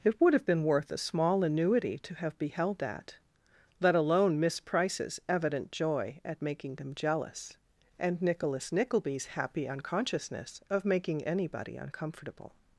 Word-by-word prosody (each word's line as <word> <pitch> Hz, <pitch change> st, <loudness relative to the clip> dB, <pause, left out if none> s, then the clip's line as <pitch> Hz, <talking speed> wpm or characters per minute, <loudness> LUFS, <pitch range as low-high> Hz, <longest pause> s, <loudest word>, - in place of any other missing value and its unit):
It 215 Hz, +5 st, +3 dB
would 345 Hz, 0 st, +8 dB
have 280 Hz, -, +4 dB
been 170 Hz, -3 st, +3 dB
worth 150 Hz, -2 st, +2 dB
a -, -, -4 dB
small 175 Hz, +3 st, +2 dB
annuity 170 Hz, +9 st, +2 dB
to 180 Hz, -, -11 dB
have 160 Hz, -2 st, -5 dB
beheld 165 Hz, +6 st, -2 dB
that; -, -, -7 dB, 0.6 s
let 180 Hz, -1 st, +6 dB
alone 170 Hz, +1 st, +5 dB
Miss 165 Hz, 0 st, +2 dB
Price's 185 Hz, +1 st, -1 dB
evident 155 Hz, -6 st, 0 dB
joy 155 Hz, -3 st, -2 dB
at 160 Hz, -3 st, -7 dB
making 145 Hz, -2 st, -5 dB
them 135 Hz, 0 st, -10 dB
jealous, 155 Hz, +1 st, -3 dB, 0.4 s
and 175 Hz, 0 st, -1 dB
Nicholas 160 Hz, -7 st, 0 dB
Nickleby's 185 Hz, -, +1 dB
happy 145 Hz, -5 st, -4 dB
unconsciousness 175 Hz, -, -4 dB
of 200 Hz, 0 st, 0 dB
making 180 Hz, -5 st, +1 dB
anybody 170 Hz, +1 st, -3 dB
uncomfortable. 155 Hz, +2 st, -10 dB
165 Hz, 145 wpm, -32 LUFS, 150-185 Hz, 0.6 s, would